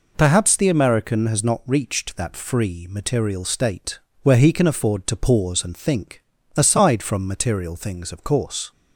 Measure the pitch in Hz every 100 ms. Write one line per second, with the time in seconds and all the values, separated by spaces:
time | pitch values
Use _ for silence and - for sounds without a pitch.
0 | _ - 151 185 208 - 196 160 135 113
1 | - 110 113 110 117 117 - 139 117 -
2 | - - - - - 123 107 85 87 98
3 | - 120 107 95 90 - 123 92 - -
4 | _ _ 139 123 151 165 175 - 113 104
5 | - 107 - 120 90 87 90 87 - 127
6 | 85 - _ _ _ - 143 - 190 110
7 | - 101 95 95 123 104 85 85 107 90
8 | 82 87 - 143 85 - - _ _